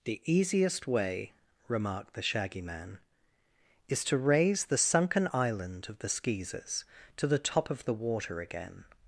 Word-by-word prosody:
"The 115 -3 -5
easiest 185 +1 +3
way," 100 -8 -1 0.3
remarked 100 -4 -4
the - - -7
Shaggy 95 -4 -1
Man, 85 +2 -10 0.9
"is - - 0
to 145 - +3
raise 160 +8 +4
the - - 0
sunken 180 +2 +5
island 100 -7 -2
of 110 -1 -13
the - - -7
Skeezers 100 -8 -3 0.3
to 150 - 0
the 145 -1 +3
top 160 +2 +1
of 145 -6 -5
the 125 - -1
water 110 -6 -4
again." 85 - -10
115 Hz, 150 wpm, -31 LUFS, 95-160 Hz, 0.9 s, sunken